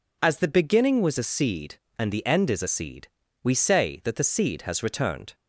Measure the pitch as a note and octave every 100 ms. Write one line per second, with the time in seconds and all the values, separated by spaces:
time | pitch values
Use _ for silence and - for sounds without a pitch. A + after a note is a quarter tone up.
0 | _ _ E3 D#3 F3 F3+ D3+ A3 C4+ C4
1 | E3+ C3 A#2+ - C3+ E2+ D2 - _ -
2 | G#2+ G#2 A#2 E3+ F#3 G2+ F2+ - D#2 C2
3 | - _ _ _ B2 C3 - F#3 F#2 C#2+
4 | A#2+ - D3 - F3 D#2 - F2 A2 -
5 | A#2+ C2 - -